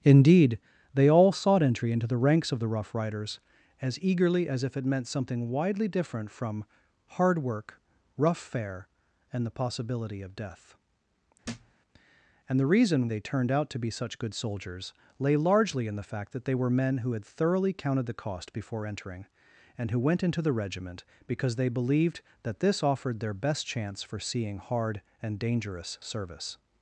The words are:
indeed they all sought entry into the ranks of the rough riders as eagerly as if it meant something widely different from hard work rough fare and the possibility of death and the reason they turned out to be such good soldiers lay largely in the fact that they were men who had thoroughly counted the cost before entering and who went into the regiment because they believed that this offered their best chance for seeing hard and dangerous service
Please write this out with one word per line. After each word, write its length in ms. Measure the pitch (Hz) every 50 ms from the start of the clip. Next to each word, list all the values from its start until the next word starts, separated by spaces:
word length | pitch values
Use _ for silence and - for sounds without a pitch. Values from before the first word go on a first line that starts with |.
| _
indeed 540 | 147 139 139 131 151 180 185 156 123 117 - _ _ _ _ _ _ -
they 160 | 135 139 147
all 220 | 151 170 185 196
sought 320 | - - - 196 196 190 156
entry 280 | 131 117 - - 117
into 160 | 117 117 117
the 100 | 117 131
ranks 340 | 120 123 143 156 165 156 -
of 80 | 139 113
the 80 | 117
rough 280 | 110 110 110 104 - -
riders 440 | 113 110 110 107 107 107 104 - - _ _ _ _ _ _ _ _
as 180 | 135 131 - -
eagerly 480 | 185 190 190 175 185 175 175 180 175 -
as 140 | 135 123 135
if 120 | 127 -
it 100 | 139 127
meant 220 | 135 135 135 123
something 420 | - - 143 123 - 131 120 120 117
widely 380 | 123 139 165 196 214 196 226
different 420 | 202 165 185 165 - - 113 107 104
from 360 | - - 123 110 107 107 107 _ _ _ _ _ _ _ _ _
hard 320 | - - 180 185 180 165
work 380 | 139 127 113 107 - - - _ _ _ _ _ _ _ _
rough 200 | - 143 165 175
fare 500 | - - - - 127 107 98 95 92 92 _ _ _ _ _ _ _ _ _ -
and 120 | 123 120
the 60 | 113
possibility 720 | _ - 127 120 - - 117 113 127 117 113 104 104 98 98
of 120 | 95 95
death 400 | - 110 95 87 - - - - _ _ _ _ _ _ _ _ _ _ _ _ _ _ - - - - _ _ _ _ _ _ _ _ _ _ _ _ _ _ _ _
and 120 | - 131 131
the 60 | 135
reason 400 | 139 175 226 254 196 165 131 123
they 140 | 113 110 107
turned 300 | - - - 135 127 120
out 200 | 131 143 151 -
to 80 | - 123
be 120 | 117 113
such 280 | - - 127 113 - _
good 160 | 123 110 -
soldiers 580 | - - 110 104 98 - 95 90 92 95 - _ _ _ _ _ _
lay 200 | 131 139 147 147
largely 480 | 151 175 196 214 220 180 - 131 117
in 100 | 107 104
the 80 | 104 98
fact 300 | - - 104 101 _ -
that 100 | 131 -
they 100 | - 131
were 160 | 123 127 123
men 280 | 123 127 131 131 135 131
who 160 | 110 127 117
had 100 | 110 104
thoroughly 480 | - - - 160 165 180 190 190 196
counted 320 | 185 - - 143 135 135 127
the 80 | 120
cost 400 | 113 - - 110 95 90 - -
before 340 | - 113 101 - 120 110 107
entering 380 | 107 104 98 - 98 90 92 95 _ _ _ _ _ _ _ - _ _ -
and 140 | 123 92
who 80 | 107 123
went 220 | 117 147 175 180
into 200 | 190 175 151 170
the 100 | 156 156
regiment 520 | 127 113 101 95 - 90 92 90 87 90 _ _ _ _ -
because 300 | - 123 - - 127 113
they 140 | 117 131 127
believed 500 | 120 127 123 120 143 151 165 170 - - _ _ _ _
that 180 | - 95 90 _
this 240 | - 196 190 - 156
offered 360 | 143 139 - - 135 117 104
their 140 | 110 107 101
best 320 | 95 139 143 151 - -
chance 360 | - - 123 107 101 101 -
for 180 | - - - 104
seeing 380 | - - - 123 117 104 101 95
hard 420 | - - 127 117 113 110 107 101 _ _ _ _
and 160 | - 110 107 95
dangerous 580 | 113 117 120 117 104 104 92 85 82 - - -
service 560 | - - - 110 98 87 82 71 - - - _ _ _ _ _